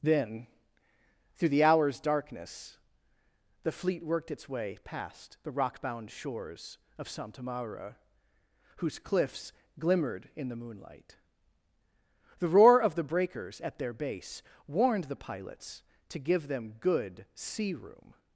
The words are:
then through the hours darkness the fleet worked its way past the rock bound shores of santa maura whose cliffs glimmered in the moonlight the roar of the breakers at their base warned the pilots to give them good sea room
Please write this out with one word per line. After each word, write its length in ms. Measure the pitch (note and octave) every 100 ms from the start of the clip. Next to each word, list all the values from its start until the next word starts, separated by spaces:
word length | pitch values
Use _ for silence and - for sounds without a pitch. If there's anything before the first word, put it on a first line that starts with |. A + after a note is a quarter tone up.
then 460 | D3 D#3 G#2+ A2+ A#2+ _ _ _ _ _ _ _ _
through 140 | - E3
the 140 | C#3+
hours 360 | D#3 D#3+ D3 A#2+
darkness 760 | D3 D3+ - G#2+ F2 - - - _ _ _ _ _ _ _ _
the 80 | D#3+
fleet 320 | - F3+ F3
worked 280 | - E3 -
its 180 | D3 -
way 280 | C3 G#2 G2
past 540 | - D3+ F2 - - -
the 80 | D#3
rock 300 | C3 B2+ -
bound 280 | C3+ A#2 G#2+
shores 680 | - D3 A2+ E2+ E2+ - - _ -
of 100 | D3
santa 340 | - A2 A#2
maura 540 | B2 B2 A#2 G2+ G2 - _ _ _ _ _ _ _ -
whose 220 | E3 -
cliffs 520 | - F#3+ C#3 - - _ _ -
glimmered 520 | D#3+ F#3 C#3 F#2 -
in 140 | - C3
the 60 |
moonlight 600 | A#2 A#2+ G#2 - - - - _ _ _ _ _ _ _ _ _ _ _ -
the 80 | E3+
roar 340 | F#3 A3+ A#3+
of 140 | A3+
the 80 | D#3
breakers 580 | D3 E3+ F3+ A#2+ F#2 -
at 160 | D#3+ -
their 160 | B2+
base 480 | A2+ C#3+ G2 - - - - -
warned 360 | D3+ D3 G#3+
the 100 | C#3
pilots 680 | C#3 - G2 F#2+ - - - _ _ _
to 80 | D3+
give 300 | C3+ F3 C#3+
them 280 | C3+ A2 A2
good 460 | F3+ D#3+ G2+ F2+ G2
sea 400 | - - - G#3
room 400 | D#3+ - - - - _